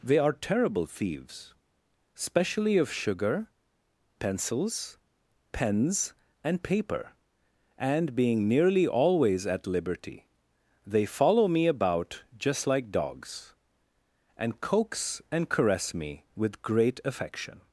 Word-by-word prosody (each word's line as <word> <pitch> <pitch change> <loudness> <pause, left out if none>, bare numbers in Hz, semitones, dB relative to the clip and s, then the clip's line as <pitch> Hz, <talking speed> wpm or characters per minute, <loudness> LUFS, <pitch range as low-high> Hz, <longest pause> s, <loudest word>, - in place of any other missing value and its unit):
They 135 +4 +4
are 150 +1 +4
terrible 190 - 0
thieves, 75 - -8 0.6
especially 210 +4 +1
of 160 -6 +2
sugar, 105 - -2 0.7
pencils, 95 -1 -3 0.5
pens, 115 - +1 0.3
and 170 +4 -1
paper, 205 +4 -2 0.7
and 140 +1 0
being 115 -4 +2
nearly 175 - +5
always 140 - +3
at 95 +2 -3
liberty, 90 -2 -5 0.6
they 105 0 +2
follow 195 - +5
me 165 -1 +3
about 95 - 0
just 140 +6 -1
like 135 -5 +1
dogs, - - -5 0.8
and 115 +1 -4
coax 220 +3 -1
and 160 0 -1
caress 95 -4 +2
me 75 -3 -9
with 110 -1 -3
great 115 +2 +2
affection. - - -7
120 Hz, 110 wpm, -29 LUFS, -, 0.8 s, nearly